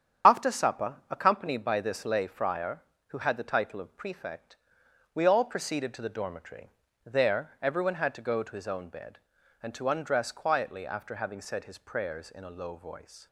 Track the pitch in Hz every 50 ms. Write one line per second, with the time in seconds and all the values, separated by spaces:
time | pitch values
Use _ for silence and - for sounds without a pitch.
0 | _ _ _ _ - 190 240 240 - 262 - - - 120 - - 113 117 139 -
1 | _ _ - - - 185 202 202 - 170 135 117 104 120 110 104 101 110 95 -
2 | - 117 110 104 95 92 - - 90 95 90 85 85 92 131 165 _ _ _ _
3 | _ _ - 131 - 147 120 120 117 - - 117 104 - - 101 90 - _ -
4 | - 196 180 - - 92 82 - _ _ - _ _ _ _ _ _ _ _ _
5 | _ _ _ 160 165 180 196 226 247 240 - 180 - - 160 147 131 123 113 -
6 | 113 110 98 113 101 92 87 82 - - - 58 - - _ _ _ _ _ _
7 | _ 120 117 135 131 110 101 113 151 - - _ - 139 147 175 180 185 185 160
8 | 160 139 - - 113 123 117 113 110 - - 101 98 107 95 92 90 85 - -
9 | - - - - _ _ _ _ _ _ _ _ - 117 113 - 131 131 147 160
10 | 151 - 147 123 117 - - - - 160 156 139 117 - - 95 92 65 - 104
11 | - - 113 101 110 95 101 98 - - 117 101 - - - - _ - - 120
12 | 101 87 80 80 82 - - - 95 90 87 90 90 87 87 82 90 85 80 -
13 | - - - - - _